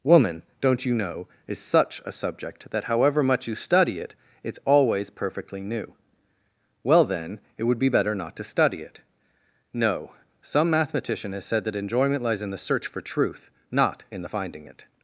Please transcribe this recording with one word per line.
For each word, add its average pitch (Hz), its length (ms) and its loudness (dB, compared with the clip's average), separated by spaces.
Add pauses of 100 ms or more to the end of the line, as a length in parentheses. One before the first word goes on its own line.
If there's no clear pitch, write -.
Woman, 113 380 6 (200)
don't 131 220 2
you 123 120 0
know, 90 320 -4 (200)
is - 120 -6
such - 460 2
a 101 60 -6
subject - 600 -8
that 107 140 -4
however 135 360 2
much 131 260 0
you 117 60 -4
study 135 460 2
it, - 160 -8 (280)
it's 117 220 -8
always 120 460 4
perfectly - 500 -6
new." 104 320 -6 (880)
"Well, 151 220 6
then, 92 340 -4 (200)
it 113 60 -2
would 120 140 2
be 131 120 2
better 107 240 2
not 85 220 -6
to - 80 -10
study 120 360 0
it." - 220 -14 (720)
"No. 101 400 0 (260)
Some 165 300 0
mathematician 135 640 -2
has 98 100 -6
said 110 200 -2
that 104 120 -4
enjoyment 120 480 0
lies 113 160 0
in 101 100 -4
the 95 80 -6
search - 280 -4
for - 160 -8
truth, - 480 -4 (200)
not 123 400 0
in 95 120 -8
the 82 80 -10
finding 85 380 -6
it." 65 220 -20 (180)